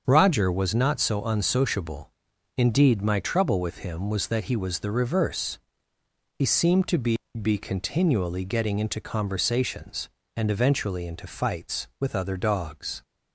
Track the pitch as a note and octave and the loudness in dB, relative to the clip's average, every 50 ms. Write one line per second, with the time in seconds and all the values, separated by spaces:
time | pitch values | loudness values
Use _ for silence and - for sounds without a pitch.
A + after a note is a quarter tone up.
0 | _ - C3 D3+ F#3 G3 D3 A2 F#2+ F#2 F2 F#2+ G2 F#2 G2 A#2 B2+ C#3+ D3+ - | _ 4 6 6 6 6 4 4 2 2 2 2 0 2 2 2 2 2 0 0
1 | - - A2 G#2 G#2+ A2+ A2 G#2+ G2 - - B2+ C3+ - - G#2 E2 D#2 D2 D2 | -2 -2 -2 -2 0 0 0 0 0 0 2 2 2 2 0 -4 -4 -4 -8 -10
2 | D2+ - _ _ _ _ _ _ _ _ _ - B2 A#2+ G#2+ C3+ C#3+ C3+ A#2 G2 | -12 -16 _ _ _ _ _ _ _ _ _ 2 2 4 6 6 6 6 6 4
3 | G2 G#2+ G#2 G2+ - - - F3 G3 D#3 G#2+ F2+ F2+ F2 - - - F#2 E2 E2 | 2 0 0 0 -2 0 0 0 2 2 2 2 0 -2 -4 -6 -8 -6 -4 -4
4 | F#2+ G2+ G#2 G2+ - - A2+ A2+ G2 - B2 G#2+ F#2 F#2 F2 - - G#2 G#2 A#2+ | -2 -2 -2 -2 -2 -2 -2 -4 0 0 -2 0 0 -2 -4 -4 -4 -2 0 0
5 | B2 A#2+ D3+ F#3+ D#3 F2+ - - - - - - _ _ _ _ _ _ _ _ | 0 0 2 0 0 0 -2 -6 -8 -8 -10 -12 _ _ _ _ _ _ _ _
6 | _ _ _ _ _ _ _ _ C#3 - - - - E3+ F3+ F#3+ F3+ - F3+ D3 | _ _ _ _ _ _ _ _ 0 0 0 2 2 4 4 4 2 2 0 0
7 | A2+ A#2+ A2+ - _ _ _ A#2 G#2 A2 G#2+ G2+ - - G#2 F#2+ - - - D#3+ | 2 0 -2 -2 _ _ _ -2 0 0 0 0 -2 -4 -4 -4 -4 -2 0 2
8 | F#3 E3+ C3 G2+ F2+ F2 F2 F#2 F#2+ G2 A#2 A#2 A2 G#2+ G2+ G#2 G#2+ A2 - A2+ | 2 4 2 2 0 -2 -2 -4 -4 -2 -2 -2 0 0 0 0 -2 -2 -4 -6
9 | - - - A2 G#2 G2 G2 F2+ - - A#2+ B2 B2+ - - D#2+ D#2 - - - | -8 -4 -4 -4 -2 -2 -2 0 0 0 2 0 0 -2 -4 -10 -14 -12 -10 -10
10 | - - _ _ _ _ _ A#2 A2 G#2 G#2 G2 A#2+ C#3 C#3+ - - G#2 F#2 F2+ | -12 -12 _ _ _ _ _ -2 0 0 2 2 2 2 2 0 -2 -4 -4 -4
11 | F2 E2+ E2 - - F#2 - - B2+ A#2 F#2+ E2+ - - - - - - _ _ | -6 -6 -8 -10 -10 -14 -6 -4 -4 -2 -4 -6 -8 -8 -10 -10 -10 -12 _ _
12 | C#3 C3 - G2+ F2+ F#2 F#2+ F#2 G#2 A2 G#2 F#2+ E2+ D#2 D2+ _ - - - - | -4 -2 -2 -2 -2 -2 -2 0 0 0 0 0 -2 -6 -10 _ -10 -10 -10 -10
13 | _ _ _ _ _ _ | _ _ _ _ _ _